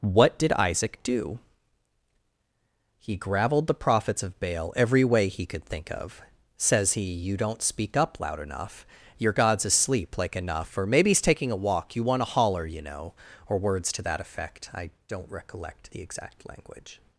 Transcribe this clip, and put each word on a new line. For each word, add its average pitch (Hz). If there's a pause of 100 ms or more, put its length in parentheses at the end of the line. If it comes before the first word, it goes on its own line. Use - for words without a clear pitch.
What 107
did 156
Isaac 92
do? 113 (1600)
He 101
graveled 120
the 151
prophets -
of 92
Baal 85
every 127
way 113
he 95
could 82
think -
of. - (340)
Says 104
he, 113
'You 90
don't 107
speak -
up 160
loud 76
enough; 73 (300)
your 110
god's 110
asleep, 104
like 90
enough, 85
or 98
maybe 147
he's 196
taking 147
a 101
walk; 95
you 117
want 127
to 117
holler, 98
you 80
know' 73 (340)
or 104
words 95
to -
that 80
effect; -
I 87 (180)
don't 92
recollect -
the -
exact -
language. - (160)